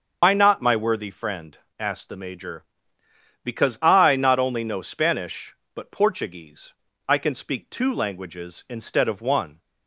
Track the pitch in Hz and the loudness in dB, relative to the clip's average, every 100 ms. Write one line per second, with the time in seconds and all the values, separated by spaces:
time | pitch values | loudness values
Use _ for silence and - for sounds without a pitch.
0 | _ _ 185 202 202 196 123 113 113 110 | _ _ 4 6 4 4 2 2 2 -2
1 | 104 - 110 92 80 - _ _ 107 95 | -4 -6 -4 -4 -8 -20 _ _ -6 -6
2 | - 95 92 90 92 82 _ _ _ _ | -10 -10 -10 -10 -10 -12 _ _ _ _
3 | _ _ _ _ 135 - 139 113 160 190 | _ _ _ _ -10 0 0 2 4 6
4 | 170 135 131 127 131 123 113 101 - - | 6 4 2 2 2 -2 -4 -6 -6 -2
5 | 160 131 87 - - _ _ - - - | -2 -2 -6 -10 -14 _ _ -14 -14 0
6 | 208 180 104 85 78 - - _ _ _ | 0 0 -8 -8 -18 -20 -20 _ _ _
7 | - 143 156 131 - 127 _ - 262 196 | -2 0 0 -4 -6 -8 _ -4 -4 0
8 | 107 92 92 87 87 - - 117 - 147 | -4 -4 -10 -10 -12 -14 -12 -10 -2 0
9 | 117 101 117 139 82 78 _ _ | 0 -2 -2 -2 -4 -14 _ _